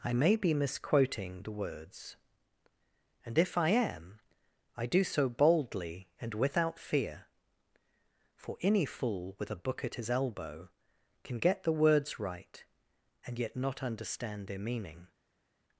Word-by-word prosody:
I 120 - -1
may 155 - +6
be 190 -7 +2
misquoting 130 -9 +1
the 110 - -7
words, 100 -7 -8 1.1
and 115 - -7
if 175 +2 +4
I 165 -2 +4
am 110 - 0 0.6
I 120 - -3
do 185 +9 +5
so 145 -7 +1
boldly 120 - +2
and 115 -1 -5
without 160 +8 +1
fear, 140 -5 -2 1.1
for - - -9
any 195 -2 +4
fool 95 -9 -4
with - - -5
a 105 - -3
book 130 +9 -5
at - - -3
his 120 -1 -6
elbow 95 - -3 0.5
can 120 -2 -6
get 185 +3 +3
the 165 - +3
words 155 -4 +4
right 90 -4 -8 0.6
and 120 0 -7
yet 120 +1 -3
not 135 +2 -3
understand 110 -3 -5
their 100 -1 -6
meaning. 100 -6 -6
120 Hz, 140 wpm, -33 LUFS, 100-150 Hz, 1.1 s, may